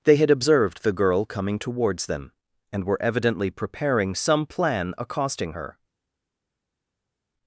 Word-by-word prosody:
They 150 Hz, -, +9 dB
had 150 Hz, 0 st, +4 dB
observed 145 Hz, +2 st, +4 dB
the 110 Hz, -, +2 dB
girl 95 Hz, +2 st, +2 dB
coming 100 Hz, 0 st, -4 dB
towards 120 Hz, -8 st, -2 dB
them, 70 Hz, -4 st, -6 dB, 0.4 s
and 100 Hz, -3 st, -4 dB
were 100 Hz, -, -1 dB
evidently 115 Hz, -4 st, 0 dB
preparing 105 Hz, -1 st, -1 dB
some 155 Hz, -, +2 dB
plan 120 Hz, -, -2 dB
accosting 135 Hz, -, -4 dB
her. 75 Hz, -5 st, -11 dB
110 Hz, 130 wpm, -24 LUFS, 95-140 Hz, 0.4 s, They